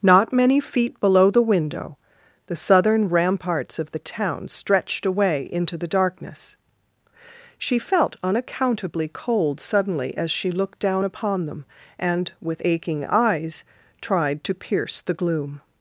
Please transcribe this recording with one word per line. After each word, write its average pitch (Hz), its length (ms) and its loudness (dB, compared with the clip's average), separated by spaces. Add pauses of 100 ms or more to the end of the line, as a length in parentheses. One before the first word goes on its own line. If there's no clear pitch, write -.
Not 190 300 6
many 254 260 4
feet 240 400 -2
below 190 300 6
the 240 120 4
window, 170 560 0 (500)
the 175 80 -4
southern 202 520 2
ramparts 170 720 0
of 156 120 -6
the 156 80 -6
town - 480 -6
stretched - 580 -2
away 185 460 0
into 170 260 -2
the 165 100 -6
darkness. 180 680 -2 (1000)
She - 200 -2
felt 254 460 0
unaccountably 196 840 -2
cold 160 520 -2
suddenly 185 580 -2
as 165 140 -2
she - 200 -2
looked 190 280 -4
down 190 260 0
upon 190 440 -2
them 147 180 -10 (340)
and, 175 320 -2 (100)
with 165 220 -4
aching 165 420 -2
eyes, 170 580 0 (360)
tried 151 440 0
to 190 100 -2
pierce - 480 -4
the 170 140 -4
gloom. 147 460 -4 (200)